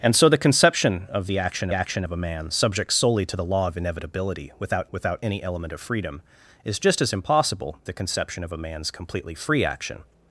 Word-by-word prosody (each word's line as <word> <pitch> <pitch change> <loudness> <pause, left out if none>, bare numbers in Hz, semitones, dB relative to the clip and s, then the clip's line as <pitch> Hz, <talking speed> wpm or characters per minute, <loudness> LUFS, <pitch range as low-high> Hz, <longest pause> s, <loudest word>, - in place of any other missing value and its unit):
And 120 -1 +5
so 160 +5 +10
the 155 - +6
conception 140 - +5
of 100 -3 -3
the 100 0 -1
action 90 -2 -2
action 95 - -1
of 90 - -6
a 85 - -6
man 80 -2 -6
subject 105 -3 +1
solely 115 -6 +4
to - - -6
the 95 - -3
law 95 0 0
of 85 - -9
inevitability 85 -1 -5
without - - -3
without - - -4
any 100 -4 -3
element 85 -2 -6
of - - -10
freedom 100 -12 -5 0.4
is 105 -2 -3
just 195 -4 +4
as 120 -7 +2
impossible 150 +11 +1
the - - -8
conception 90 - -3
of 85 0 -9
a 85 - -7
man's 80 -1 -6
completely 80 0 -9
free - - +1
action. - - -4
95 Hz, 210 wpm, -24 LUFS, 85-110 Hz, 0.4 s, so